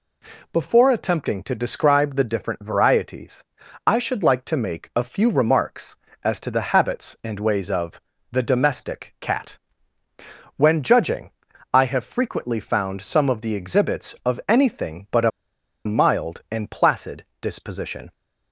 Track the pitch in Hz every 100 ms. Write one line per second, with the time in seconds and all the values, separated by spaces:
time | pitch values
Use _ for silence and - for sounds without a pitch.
0 | _ _ - - - 170 - 233 262 240
1 | - 170 135 101 - 113 120 - 151 143
2 | 147 135 117 107 - - 104 101 120 123
3 | 87 82 - - _ _ - - - 226
4 | - 226 160 131 - 151 104 85 - 120
5 | 123 - 233 156 117 127 80 - - -
6 | _ - 110 110 - 110 107 190 123 90
7 | - - 113 101 107 104 92 92 85 -
8 | _ _ _ 123 120 123 143 135 - -
9 | - _ - 92 - - _ _ _ _
10 | _ - - - - - 147 165 127 240
11 | 170 71 92 _ _ _ - 131 135 131
12 | - - 254 170 - 113 - 110 98 98
13 | - 160 139 117 113 104 92 196 156 85
14 | - - 123 123 - 240 269 - 85 82
15 | 101 117 113 _ _ _ _ _ 107 110
16 | 160 98 80 - _ 113 104 - 165 123
17 | 92 73 _ _ 104 - - 92 87 -
18 | - _ _ _ _